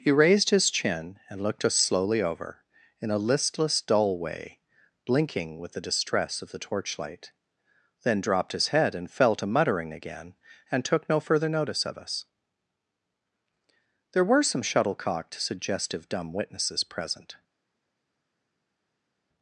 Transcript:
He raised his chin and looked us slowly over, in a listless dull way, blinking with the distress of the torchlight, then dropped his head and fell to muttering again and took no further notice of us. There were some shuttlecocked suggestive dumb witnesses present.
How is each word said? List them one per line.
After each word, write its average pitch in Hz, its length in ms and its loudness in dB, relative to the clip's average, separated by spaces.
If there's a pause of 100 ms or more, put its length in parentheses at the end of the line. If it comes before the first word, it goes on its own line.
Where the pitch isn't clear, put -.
He - 80 2
raised 160 400 6
his 196 220 4
chin 90 480 -4 (100)
and 98 140 -6
looked 107 200 -2
us 117 120 2
slowly 101 480 2
over, 82 400 -6 (380)
in 110 100 -2
a 104 80 2
listless 147 640 0
dull 104 340 4
way, 82 400 -8 (480)
blinking 95 560 0
with 87 160 -12
the 95 80 -6
distress - 640 -2
of 85 80 -14
the - 80 -12
torchlight, - 720 -8 (720)
then 107 180 2
dropped 92 300 0
his - 160 -2
head 143 260 2
and 87 160 -8
fell 117 280 4
to 107 100 -4
muttering 101 460 0
again 80 420 -14 (360)
and 127 140 -2
took - 240 0
no 156 100 2
further 156 300 0
notice 151 340 -2
of - 140 -6
us. - 280 -10 (1900)
There 185 140 4
were 262 180 6
some - 180 0
shuttlecocked 98 800 -2
suggestive 92 680 -4
dumb 85 220 -4
witnesses - 520 -4
present. - 540 -8 (2000)